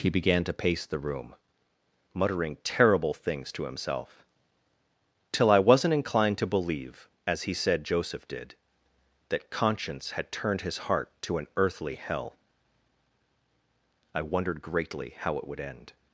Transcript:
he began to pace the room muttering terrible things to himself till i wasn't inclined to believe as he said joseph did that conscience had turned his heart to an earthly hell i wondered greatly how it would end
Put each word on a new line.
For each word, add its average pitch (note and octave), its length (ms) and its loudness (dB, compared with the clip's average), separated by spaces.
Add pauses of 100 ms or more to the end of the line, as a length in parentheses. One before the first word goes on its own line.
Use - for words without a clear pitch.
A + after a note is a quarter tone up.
he F#2+ 80 2
began F2 360 4
to F2 80 -4
pace F2 340 -2
the D#2+ 100 -4
room C#2 380 -6 (760)
muttering F2 520 0
terrible F2+ 500 6
things C#2+ 380 -6
to D2+ 140 -6
himself C2+ 600 -8 (1040)
till A2+ 200 4
i G2+ 80 8
wasn't B2 340 6
inclined G#2+ 460 0
to G#2 80 -2
believe E2+ 600 -2 (200)
as E2+ 160 -4
he G2 100 -4
said E2+ 300 0
joseph E2+ 440 -2
did B1 280 -12 (720)
that - 220 -4
conscience E2+ 600 -2
had - 220 -6
turned G#2 300 -2
his F2 160 -6
heart D#2+ 320 0 (140)
to F2 120 -4
an D2 120 -6 (100)
earthly F2+ 380 0
hell - 420 -6 (1800)
i D#2 80 -2
wondered E2+ 400 -2
greatly D#2+ 560 -4
how D2+ 200 -4
it C#2+ 80 -8
would C#2+ 140 -10
end C2+ 320 -12 (220)